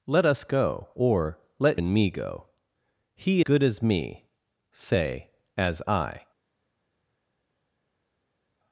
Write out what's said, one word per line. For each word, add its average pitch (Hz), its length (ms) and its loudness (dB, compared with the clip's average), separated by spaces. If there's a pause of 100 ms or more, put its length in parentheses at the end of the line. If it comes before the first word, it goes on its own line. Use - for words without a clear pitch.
let 165 180 2
us 143 180 2
go, 104 520 -2
or, 92 440 0 (200)
let - 220 2
and 87 180 0
me 104 160 4
go. 50 360 -8 (680)
"He 185 300 0
good 143 240 4
as 117 180 0
me": 90 440 0 (460)
say, 73 580 -4 (280)
as 87 300 -2
I. 87 380 -4 (2500)